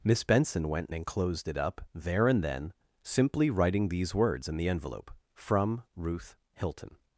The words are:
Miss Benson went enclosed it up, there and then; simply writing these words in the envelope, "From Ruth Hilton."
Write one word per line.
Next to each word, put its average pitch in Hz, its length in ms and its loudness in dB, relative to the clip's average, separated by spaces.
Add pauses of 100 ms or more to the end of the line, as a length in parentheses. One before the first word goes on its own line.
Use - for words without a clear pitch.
Miss 110 200 4
Benson 107 440 2
went 80 260 -2
enclosed 85 540 -2
it 73 100 -4
up, 71 240 -4 (120)
there 90 340 0
and 120 160 4
then; 71 300 -4 (300)
simply 143 460 2
writing 92 400 2
these 87 260 -2
words 95 320 0
in 78 100 -4
the 85 100 0
envelope, 73 440 -4 (220)
"From 110 500 0 (120)
Ruth 85 400 -6 (180)
Hilton." - 420 -6 (220)